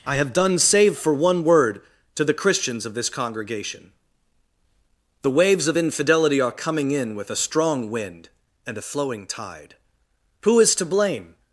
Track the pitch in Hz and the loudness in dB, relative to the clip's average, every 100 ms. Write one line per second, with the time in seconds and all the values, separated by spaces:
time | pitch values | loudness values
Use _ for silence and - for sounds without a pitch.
0 | - 139 143 180 190 180 - 202 208 156 | -2 0 0 2 2 0 2 4 4 2
1 | 156 139 175 180 160 165 120 98 _ _ | -2 2 2 2 4 4 4 -2 _ _
2 | _ - 151 - 196 - - 117 110 107 | _ -4 -2 2 0 0 -4 -6 -8 -8
3 | 113 - 117 110 104 110 98 - 90 _ | -8 -6 -6 -6 -8 -8 -8 -14 -20 _
4 | _ _ _ _ _ _ _ _ _ _ | _ _ _ _ _ _ _ _ _ _
5 | _ _ 139 135 190 190 151 160 165 - | _ _ 0 4 4 4 2 0 -2 -2
6 | 147 160 160 139 123 - 165 156 139 143 | 2 4 4 2 0 -2 -4 -2 -2 -2
7 | 117 104 98 110 - 156 165 139 107 113 | -4 -8 -8 -6 -2 0 0 -2 -4 -6
8 | 98 85 82 _ _ _ - 107 - 143 | -8 -12 -20 _ _ _ -14 -12 -8 -6
9 | 139 110 95 - 101 80 73 - _ _ | -6 -6 -10 -12 -12 -14 -20 -20 _ _
10 | _ _ _ _ 208 233 220 - 170 196 | _ _ _ _ 2 4 4 2 -2 0
11 | 202 127 85 82 _ | 0 -4 -10 _ _